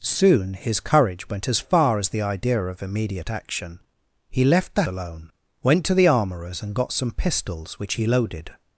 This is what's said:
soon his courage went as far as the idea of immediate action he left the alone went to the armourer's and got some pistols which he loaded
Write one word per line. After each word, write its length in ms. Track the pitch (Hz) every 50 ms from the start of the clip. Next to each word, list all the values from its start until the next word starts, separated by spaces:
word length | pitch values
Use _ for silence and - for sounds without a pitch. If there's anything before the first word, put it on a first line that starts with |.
| -
soon 520 | - - - 190 196 165 107 92 95 95
his 240 | - - 117 107 -
courage 500 | - - - 156 131 98 92 90 - -
went 180 | 107 98 -
as 120 | - 117 -
far 400 | - _ - 170 151 127 113 104
as 100 | 101 -
the 140 | - 107 104
idea 360 | 101 101 92 - 123 123 110 92
of 180 | 90 92 -
immediate 480 | 98 95 98 107 110 101 98 90 82 -
action 500 | 113 98 - - - - 92 85 85 - _ _ _ _ _ _ _ _ _ _
he 120 | - 127 127
left 300 | 135 160 185 185 - -
the 100 | 214 170
alone 440 | 104 90 92 90 85 82 82 80 82 _ _ _ _ _ _
went 240 | - 127 151 165 151
to 100 | - 185
the 120 | 185 180
armourer's 560 | 170 139 120 104 95 90 85 85 87 87 - -
and 100 | 104 101
got 180 | 127 127 -
some 200 | - - 131 120
pistols 680 | - - - - - - - - 87 80 80 - - -
which 140 | 104 98 -
he 140 | 117 110
loaded 440 | 110 123 127 117 95 90 80 80 - - _ _ _ _